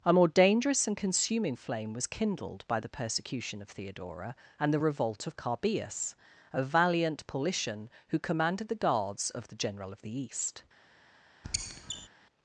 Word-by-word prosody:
A 170 - +6
more 180 0 +9
dangerous 220 - +6
and 210 -2 -1
consuming 200 - +2
flame 110 -2 -6
was 125 +2 -2
kindled 195 - -3
by 115 - +1
the 115 - -10
persecution 115 -2 -4
of 100 - -16
Theodora, 95 +1 -10 0.3
and 150 0 +3
the 155 - +3
revolt 145 -6 0
of 160 - -7
Carbeas, 120 -3 -2 0.4
a 130 - +1
valiant 165 +1 +3
Paulician, 125 - -2 0.2
who 160 - +1
commanded 175 +6 0
the 230 - -1
guards 100 - +1
of 120 -4 -10
the - - -16
general 100 -4 -4
of 100 - -15
the 115 +3 -8
East. 135 -4 -3
135 Hz, 150 wpm, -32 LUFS, 110-175 Hz, 0.4 s, more